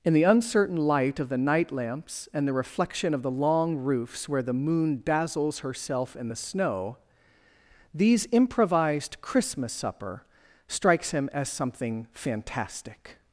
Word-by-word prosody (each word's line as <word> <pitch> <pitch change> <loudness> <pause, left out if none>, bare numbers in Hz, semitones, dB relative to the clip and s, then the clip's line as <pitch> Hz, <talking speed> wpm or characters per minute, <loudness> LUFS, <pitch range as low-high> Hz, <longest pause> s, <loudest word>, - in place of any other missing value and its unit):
In 170 - +4
the 155 +1 +7
uncertain 210 -2 +5
light 145 -3 +2
of 145 -4 -3
the 130 - -2
night 145 +6 +2
lamps 125 +4 -6
and 145 -2 0
the 135 - 0
reflection 165 +6 -1
of 140 - -2
the 130 - -2
long 155 +4 +2
roofs, 130 -3 -3
where 140 -3 0
the 125 0 -3
moon 155 0 0
dazzles 155 -2 0
herself 130 -1 -5
in 120 -2 -7
the 115 0 -8
snow, 115 - -3 1.0
these 215 +6 +5
improvised 185 - +3
Christmas 140 - -1
supper - - -7 0.4
strikes 175 -4 +3
him 140 -3 -1
as 140 -1 -3
something 115 -4 -5
fantastic. 110 -1 -7
145 Hz, 145 wpm, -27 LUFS, 130-165 Hz, 1.0 s, the